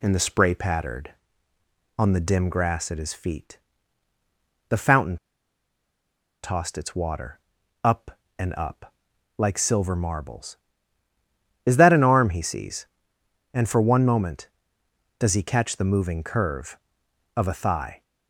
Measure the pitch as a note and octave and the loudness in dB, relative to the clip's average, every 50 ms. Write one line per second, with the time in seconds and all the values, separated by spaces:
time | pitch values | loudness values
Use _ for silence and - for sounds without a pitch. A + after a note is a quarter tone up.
0 | - G#2 F#2+ F2+ - - _ - G2 F2+ F2 - - F#2+ E2 D#2+ D2 C2 A#1+ C2 | 2 2 0 2 0 -2 _ 2 2 2 2 -2 -2 -2 -2 -2 -4 -6 -10 -10
1 | D2 - - _ _ _ _ _ _ _ _ _ _ _ _ _ _ _ _ - | -12 -16 -20 _ _ _ _ _ _ _ _ _ _ _ _ _ _ _ _ 0
2 | A2 G2+ F#2+ F2+ E2 E2+ G2 F#2 F2+ F2+ E2+ F2+ F2+ E2+ E2+ E2 - - E2 D#2 | 2 2 2 0 0 0 0 0 0 0 0 0 0 0 -2 -4 -6 -8 -8 -8
3 | D#2 D2+ - - - F2+ D#2+ D2+ _ _ - _ _ _ _ _ _ _ _ _ | -8 -10 -10 -8 -6 -6 -6 -6 _ _ -20 _ _ _ _ _ _ _ _ _
4 | _ _ _ _ _ _ _ _ _ _ _ _ _ _ A#2+ A2 - - C3+ C3+ | _ _ _ _ _ _ _ _ _ _ _ _ _ _ -4 -2 4 4 4 4
5 | F#2 E2 F2+ E2+ _ _ _ _ _ _ _ _ _ _ _ _ _ _ _ _ | 4 -2 -8 -10 _ _ _ _ _ _ _ _ _ _ _ _ _ _ _ _
6 | _ _ _ _ _ _ _ _ - - G2 F2 E2+ - - - D2+ - - F2 | _ _ _ _ _ _ _ _ -10 -6 -4 -4 -4 -6 -8 -10 -10 -6 -6 -4
7 | E2+ D#2+ D#2+ - B1 A#1+ - _ _ _ _ _ _ _ _ _ - A#2 A2+ - | -4 -4 -6 -8 -10 -14 -14 _ _ _ _ _ _ _ _ _ 2 2 2 2
8 | _ - - _ _ _ _ - F#2+ F2+ - - E2 - - _ - - _ _ | _ -20 -20 _ _ _ _ -6 -6 -6 -4 -6 -8 -8 -8 _ -20 -20 _ _
9 | _ _ _ _ _ _ _ - G#2+ G#2 F#2+ - - - A#2+ G#2 F#2+ F2+ F#2 F2 | _ _ _ _ _ _ _ -2 -2 -2 0 -2 -2 0 0 0 0 -2 -2 -2
10 | F2 E2+ E2 D#2 C#2 C2+ A1+ - - - - _ _ _ _ _ _ _ _ _ | -4 -4 -6 -8 -10 -12 -16 -16 -16 -18 -20 _ _ _ _ _ _ _ _ _
11 | _ _ _ _ _ _ _ _ _ _ _ _ _ B2+ B2+ C3 E3+ F3 E3+ D3+ | _ _ _ _ _ _ _ _ _ _ _ _ _ 0 6 8 8 8 8 6
12 | C3+ B2+ C3 C3 B2 G#2 E2+ F2 D#2+ - - - G1+ G1+ - - - _ _ _ | 6 6 6 4 4 2 0 -4 -6 -8 -8 -10 -10 -10 -12 -14 -16 _ _ _
13 | _ _ _ _ _ _ _ _ _ _ - B2+ A#2 - - A#2 G#2+ A2+ B2 B2+ | _ _ _ _ _ _ _ _ _ _ -2 -2 -2 2 2 2 4 4 4 4
14 | C3 B2 A#2+ A2+ G2 E2+ D2+ - - _ _ _ _ _ _ _ _ _ _ _ | 4 4 2 2 0 -2 -6 -10 -16 _ _ _ _ _ _ _ _ _ _ _
15 | _ _ _ _ A#2+ G#2+ F2+ G#2 F2+ - - A#2+ A#2 - - - F#2+ F#2+ G2+ G2 | _ _ _ _ 0 0 0 0 -2 0 0 0 0 -2 -4 -4 -2 0 0 0
16 | F#2 F2 E2+ E2 D#2+ - - A#2 G2+ D#2+ C#2+ C2 - - - _ _ _ _ _ | 0 -2 -6 -6 -8 -4 -4 -2 -2 -2 -4 -8 -10 -14 -20 _ _ _ _ _
17 | _ _ _ _ _ _ _ A#2+ G2+ F#2 - - - G2+ F2 D#2 C2 A1+ - _ | _ _ _ _ _ _ _ -2 -2 -2 -4 -2 -2 -2 -2 -2 -4 -10 -14 _
18 | _ _ _ _ _ | _ _ _ _ _